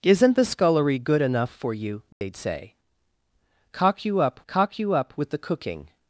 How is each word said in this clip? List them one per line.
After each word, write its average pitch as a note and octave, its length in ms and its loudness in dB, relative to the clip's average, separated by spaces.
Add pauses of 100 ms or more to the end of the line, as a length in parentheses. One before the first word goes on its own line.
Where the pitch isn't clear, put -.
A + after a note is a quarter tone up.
'Isn't A#3+ 340 4
the C4 100 4
scullery D#3 520 2
good D3 240 0
enough B2 280 0
for - 240 -8
you?' G#2+ 360 -8
they'd - 280 -10
say. F2 380 -8 (960)
'Cock F#3+ 320 0
you G3 160 0
up C3 260 0
cock G3 320 -2
you G3+ 160 -2
up C3+ 220 -2
with D3 120 -4
the D3 80 -6
cooking! E2 520 -8 (200)